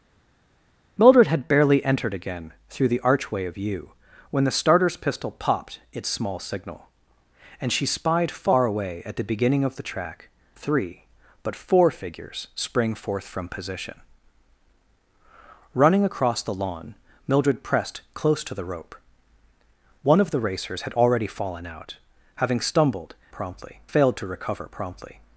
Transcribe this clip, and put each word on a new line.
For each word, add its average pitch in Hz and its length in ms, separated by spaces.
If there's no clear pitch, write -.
Mildred 240 300
had 131 200
barely 143 360
entered 131 300
again 87 380
through 135 180
the 120 120
archway 120 460
of 87 100
yew 98 360
when 139 120
the 135 80
starter's 175 440
pistol - 340
popped - 500
its - 160
small 98 300
signal, - 480
and 127 100
she - 140
spied 165 460
far 127 340
away 98 400
at 104 100
the 113 80
beginning 120 400
of 131 120
the 113 80
track - 460
three 113 460
but 104 120
four 180 360
figures - 640
spring 113 400
forth 98 300
from 90 220
position. 92 480
Running 170 300
across 123 380
the 104 120
lawn, 92 420
Mildred 139 340
pressed - 400
close 151 300
to - 100
the 95 100
rope. 87 320
One 151 180
of 196 120
the 143 80
racers 95 420
had - 120
already 120 360
fallen 87 400
out, 80 300
having 127 240
stumbled 113 540
promptly - 580
failed 135 320
to 104 100
recover 90 400
promptly. - 540